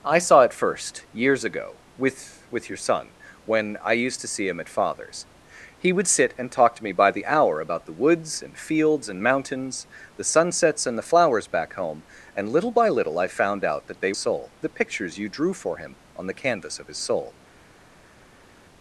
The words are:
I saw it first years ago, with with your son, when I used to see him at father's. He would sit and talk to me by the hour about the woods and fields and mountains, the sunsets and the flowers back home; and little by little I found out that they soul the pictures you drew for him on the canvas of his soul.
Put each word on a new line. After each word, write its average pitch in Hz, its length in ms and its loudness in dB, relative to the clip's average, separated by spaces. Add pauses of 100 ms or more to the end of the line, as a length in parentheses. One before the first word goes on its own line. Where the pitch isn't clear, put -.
I 147 140 2
saw 175 240 8
it 120 120 6
first - 580 -4
years 123 320 0
ago, 65 400 -8 (120)
with - 540 -6
with - 200 -8
your 98 80 -10
son, 71 360 -4 (300)
when 107 400 -2
I 101 100 0
used 120 280 0
to 117 60 -10
see 98 220 -4
him 87 100 -4
at 80 100 -12
father's. - 580 -4 (500)
He 180 160 2
would 185 140 0
sit - 320 4
and 123 120 -8
talk 123 240 4
to - 80 -16
me 104 80 -4
by 98 200 6
the 95 160 -6
hour 113 320 4
about 80 260 -4
the - 80 -14
woods 156 480 0
and - 160 -18
fields 156 520 0
and 95 120 -8
mountains, 131 640 -2 (300)
the - 80 -10
sunsets 165 640 2
and 117 100 -4
the 107 100 -8
flowers 156 400 4
back 80 280 -4
home; 80 300 -8 (280)
and 101 160 -4
little 180 220 2
by 233 180 4
little 87 300 0
I 92 80 2
found 101 360 0
out 76 220 -2
that - 140 -14
they 95 160 0
soul 82 460 -4
the - 180 -8
pictures 90 380 -4
you 104 140 -6
drew 165 240 -4
for 90 240 -8
him 71 220 -18 (140)
on 90 120 -10
the 98 80 -8
canvas 98 440 -6
of 71 100 -18
his 76 100 -14
soul. 90 400 -4 (1400)